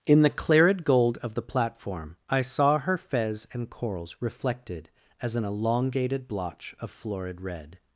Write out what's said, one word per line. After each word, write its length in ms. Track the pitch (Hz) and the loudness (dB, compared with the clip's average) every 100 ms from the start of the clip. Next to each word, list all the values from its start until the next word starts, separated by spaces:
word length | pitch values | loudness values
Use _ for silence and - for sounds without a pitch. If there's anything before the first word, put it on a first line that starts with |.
| - | 6
In 160 | 151 | 6
the 80 | 147 | 6
clarid 520 | - - 156 175 190 | 2 2 6 6 2
gold 360 | 151 127 120 120 | 2 4 4 0
of 160 | 117 | -6
the 80 | 110 | -6
platform 720 | - 131 117 - - 90 78 - - | -4 -2 -2 -4 -8 -8 -10 -16 -4
I 140 | 135 | -2
saw 380 | 127 - 143 151 | -2 2 2 2
her 180 | 143 185 | 0 -4
fez 480 | - 127 110 107 - | -2 -2 -2 -4 -8
and 160 | 120 120 | -10 -10
corals 460 | - 117 92 85 - | -6 -6 -6 -8 -8
reflected 680 | 120 - 131 123 - 87 - _ _ _ | -8 -4 -4 -4 -8 -12 -12 _ _ _
as 140 | 120 | -4
an 100 | 113 | -2
elongated 800 | 104 104 113 120 131 131 127 135 127 | -2 -2 0 0 0 -2 -2 -4 -4
blotch 460 | 101 87 - - - | -6 -6 -8 -18 -12
of 100 | 110 | -14
florid 500 | - 110 95 92 87 | -10 -8 -6 -6 -8
red. 380 | 92 87 76 87 _ | -8 -8 -12 -20 _